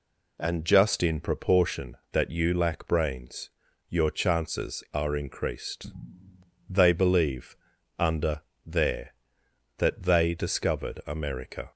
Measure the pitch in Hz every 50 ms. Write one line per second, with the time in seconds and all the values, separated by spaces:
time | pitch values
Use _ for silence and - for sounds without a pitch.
0 | _ _ _ _ _ _ _ - - 85 87 82 82 - 101 98 92 87 - -
1 | 92 82 80 76 - - 78 - - - 95 92 87 - - - 67 60 58 _
2 | _ _ - 80 73 - 78 85 82 85 87 87 87 85 78 _ - - 87 85
3 | 80 73 65 64 64 - - - - - _ _ _ _ _ _ _ _ 87 82
4 | 80 78 - - - 95 85 82 82 - - - 52 53 - - - _ - 80
5 | 76 76 73 73 71 67 - - - 67 60 - - - - _ - - 92 92
6 | - 60 - 90 - - - - - _ _ _ _ - 92 98 92 90 87 87
7 | 95 90 92 90 82 71 65 62 - - - _ _ _ _ _ _ _ _ -
8 | 85 82 80 80 76 78 76 73 _ _ _ _ _ 82 85 85 78 69 62 60
9 | 60 - _ _ _ _ _ _ _ _ _ _ _ _ _ - 87 80 - -
10 | 82 90 87 85 82 85 85 82 - 85 - - - 90 80 73 67 60 - -
11 | - - 76 78 76 71 67 64 65 - - - 64 - _